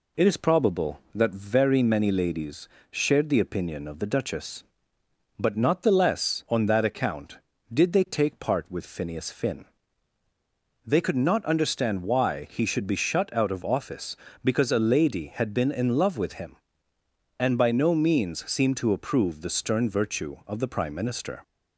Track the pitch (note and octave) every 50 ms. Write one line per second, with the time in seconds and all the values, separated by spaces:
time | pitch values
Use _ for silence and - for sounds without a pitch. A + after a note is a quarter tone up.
0 | _ _ _ - F3 G3+ - - - E3 D#3+ D#3+ C3+ G#2 E2+ F2 D#2+ D2+ D2 -
1 | _ _ _ G2+ A2+ A2 F#2 G2+ G2+ G2+ G#2+ C3 C3+ C3+ C3+ C3+ B2 A2+ A2 G#2+
2 | G#2+ G2+ G2 F#2+ F2+ F2 E2 D#2+ D#2 D2 D2 - - _ _ - _ _ - -
3 | - - C#3+ C#3+ D#3 D3+ D3 A#2 F#2 - - G2+ F2 E2+ D#2 D2 D2 D2+ D2+ D#2+
4 | G#2 G#2 B2+ C3+ B2 - - D2+ - - - - _ _ _ _ _ _ _ _
5 | _ _ _ _ _ _ _ - G2+ A2 G2+ G#2+ A#2 C#3 F#3 - - A3+ G3 F#3
6 | F#3 D3+ F2+ - - - - - - _ A#2 A2+ G#2+ G2+ G#2+ A2 G#2+ G#2+ - -
7 | C3 A2 D#2+ C#2+ C#2+ - - - _ _ _ _ _ _ A2+ C3 F3 F3 E3+ G3
8 | F#3 - - - D3 D3+ - _ - - G2+ F2 - _ F2 F2 - - - -
9 | F#2 E2+ E2 D#2+ - - - - - A2 D#2 C#2 - _ _ _ _ _ _ _
10 | _ _ _ _ _ _ _ _ _ _ _ _ _ _ _ _ _ A#2 B2+ E3
11 | E3+ - D3+ B2+ B2+ E3 G3 A3+ - - D#3+ D#3+ D#3 - - - C3 A2+ G2+ F#2
12 | F2 F#2+ A#2+ C3 B2 F#2+ D2+ C#2+ D2 - - - A#2 - - B2+ G#2 F#2+ G2+ -
13 | - - - E3+ G3 - - A#2 A2 F#2+ F#2+ F#2 F#2 F2+ A#2+ C#3 - - - -
14 | - - - _ - - - - - C3+ B2+ - C3+ A#2 C#3 A2+ A2 A2 A#2+ D3
15 | E3 D3 G#2+ F2 D2+ D2 - - A#2 G#2+ G#2 B2 B2 C#3 C#3+ B2 B2 B2 A#2+ C#3
16 | F3+ G3+ F3 A#2+ F#2 D#2+ - - F2+ D#2 C2+ _ _ _ _ _ _ _ _ _
17 | _ _ _ _ _ _ _ - B2+ B2+ B2 A#2+ B2 A#2+ A#2+ A#2+ D3 E3+ E3+ D#3
18 | D3+ E3 E3 C3+ G2+ F2 D#2+ - - - - - C3+ C3 C3+ - - A2+ G2 F2
19 | - - - C3+ G#2 F2+ D#2 D2+ D#2 E2+ - - - - A2 A2 B2 A2 F#2+ G2+
20 | G#2+ - - - E2 D2 C#2 - - - G#2 A2 C3 B2 - - E2+ D2+ D2 E2
21 | G#2 B2 A#2+ - - - B1 - - _ _ _ _ _ _